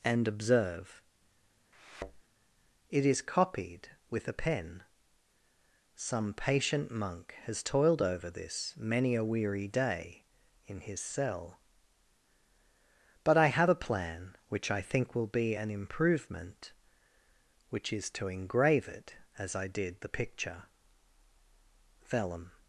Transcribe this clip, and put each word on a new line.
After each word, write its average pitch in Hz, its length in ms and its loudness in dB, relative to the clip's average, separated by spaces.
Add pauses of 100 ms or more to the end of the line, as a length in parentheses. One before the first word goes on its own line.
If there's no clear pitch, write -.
And 117 240 4
observe, 104 760 2 (1900)
it 139 140 4
is 139 160 6
copied 87 680 -2 (240)
with 113 160 -2
a 110 60 -6
pen: 92 500 -2 (1120)
some 107 380 -2
patient 139 580 0
monk 95 420 -6 (120)
has 110 180 -6
toiled 151 400 4
over 90 280 0
this - 480 -8
many 120 380 2
a 113 80 0
weary 104 460 0
day 107 560 -2 (400)
in 95 160 -10
his 98 180 -10
cell. 92 600 -6 (1600)
But 156 140 8
I 160 100 10
have 170 240 6
a 175 140 4
plan 90 520 -4 (140)
which - 220 -4
I 101 100 0
think - 340 -2
will 117 120 0
be 113 280 0
an 107 180 -4
improvement, 101 1000 -2 (1000)
which - 200 -4
is 104 200 -4
to 98 180 -6
engrave 117 580 2
it - 300 -16 (200)
as 98 200 -6
I 95 100 -4
did 92 320 -4
the - 160 -10
picture." 87 520 -6 (1400)
Vellum. 87 480 -2 (160)